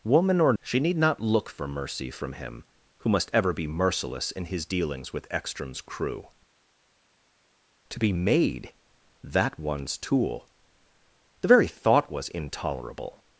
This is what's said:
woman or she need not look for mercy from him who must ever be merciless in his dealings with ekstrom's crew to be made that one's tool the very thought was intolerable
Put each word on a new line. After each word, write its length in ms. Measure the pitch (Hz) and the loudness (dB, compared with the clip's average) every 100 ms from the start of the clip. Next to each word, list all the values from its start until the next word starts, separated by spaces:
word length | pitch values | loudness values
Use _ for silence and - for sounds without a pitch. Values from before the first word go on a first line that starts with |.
woman 380 | 110 147 190 180 | 4 4 6 4
or 120 | 151 117 | 4 2
she 180 | - 131 | 0 0
need 180 | 156 175 | 0 2
not 220 | 160 - | 0 2
look 300 | 110 110 - | 2 2 0
for 180 | - 71 | -8 -6
mercy 420 | 71 69 - 65 | -6 -6 -8 -10
from 240 | - 69 | -6 -8
him 300 | 65 62 58 - _ _ _ | -8 -12 -12 -18 _ _ _
who 100 | 110 | 0
must 200 | 98 - | 2 2
ever 180 | 113 92 | 2 2
be 160 | 85 78 | -2 -4
merciless 640 | 80 92 - 65 65 - | 0 0 0 -6 -6 -8
in 140 | - | -8
his 200 | 82 90 | -6 -6
dealings 460 | 76 92 80 67 67 | -4 -2 -2 -4 -8
with 160 | 78 - | -10 -6
ekstrom's 500 | 82 - - 69 65 | -6 -6 -10 -10 -10
crew 480 | - - 76 57 - _ _ _ _ _ _ _ _ _ _ _ _ _ _ _ _ | -14 -6 -4 -4 -12 _ _ _ _ _ _ _ _ _ _ _ _ _ _ _ _
to 100 | - | 0
be 140 | 110 | 0
made 640 | 87 92 147 131 62 - _ _ _ _ _ | 2 2 2 2 -2 -12 _ _ _ _ _
that 360 | 76 87 117 - | -2 0 0 -2
one's 380 | 76 73 69 - | -4 -4 -6 -10
tool 500 | - 135 85 58 - _ _ _ _ _ _ _ _ _ | 0 0 0 -4 -12 _ _ _ _ _ _ _ _ _
the 60 | 180 | 6
very 200 | - 101 | 8 6
thought 440 | - 113 131 - | 0 4 4 2
was 180 | 73 - | -8 -6
intolerable 920 | 85 73 - 82 65 60 - 50 - _ | -6 -6 -4 -4 -4 -8 -10 -10 -12 _